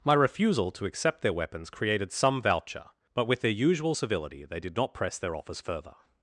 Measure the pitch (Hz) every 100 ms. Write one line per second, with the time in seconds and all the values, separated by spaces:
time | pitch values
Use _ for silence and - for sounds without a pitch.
0 | 147 147 131 - 220 147 92 - 98 -
1 | 160 - 113 85 80 82 82 - 107 104
2 | 98 - 135 135 107 85 - - - _
3 | _ - 117 123 117 104 143 175 160 151
4 | 120 95 76 69 71 82 87 82 131 -
5 | 92 - 90 80 - 82 - 82 73 -
6 | _ _